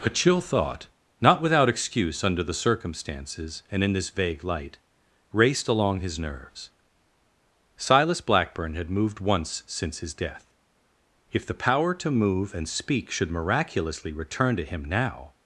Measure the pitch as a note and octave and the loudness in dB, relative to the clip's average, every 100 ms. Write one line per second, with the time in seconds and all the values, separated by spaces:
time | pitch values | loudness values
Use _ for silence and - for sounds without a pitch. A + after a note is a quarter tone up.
0 | A2+ - F3 F3+ - C3 C#2+ - - _ | 0 2 2 2 2 0 0 -6 -16 _
1 | _ _ B2 F3 D#3+ D#3 B2+ A#2 - B2+ | _ _ 6 6 4 6 6 4 -2 0
2 | E2+ - G2+ F2 E2 E2 A#2 A2 F#2 D#2+ | 0 0 0 0 -2 0 0 0 -2 -8
3 | - C#2+ C#2 - D#2+ - _ G2 G2 G2 | -10 -10 -10 -10 -10 -12 _ 0 2 0
4 | F2+ - F2+ D#2 F2 E2 C#2+ - _ _ | -2 -2 -2 -2 -4 -6 -6 -16 _ _
5 | _ _ _ G#2 A#2+ C#3 - A2 G2+ F#2+ | _ _ _ 4 4 4 0 2 2 0
6 | F2+ E2 D#2 C2+ - - - _ _ _ | -4 -4 -6 -8 -14 -18 -20 _ _ _
7 | _ _ _ _ _ _ _ _ - C3 | _ _ _ _ _ _ _ _ 4 6
8 | D#3+ F3 - G2 E2+ - D#2+ D#2+ E2+ G2 | 6 0 4 2 2 -4 -6 -6 -2 0
9 | G#2+ G#2 F#2+ F#2+ D#2+ - - - E2 - | 0 -2 0 0 0 -10 -10 -6 -6 -6
10 | E2 - E2+ - _ _ _ _ _ _ | -12 -6 -6 -8 _ _ _ _ _ _
11 | _ _ _ A2+ - - - C3 E3+ F3+ | _ _ _ -4 -4 -2 0 2 0 -2
12 | D#3+ B2+ G2+ F#2 G2+ F2 D#2+ - - C3+ | 0 2 2 2 -2 -6 -6 -6 -2 -4
13 | - - F2 E2 E2 B2 E3 - D#2+ D#2 | -2 -4 -2 -2 0 0 0 -4 -4 -6
14 | E2 D#2 D#2 - B2+ G#2 D2+ E2+ C#2+ G2 | -8 -8 -8 0 0 0 -4 -8 -2 -2
15 | B2+ A#1+ B1+ _ | -2 -6 -18 _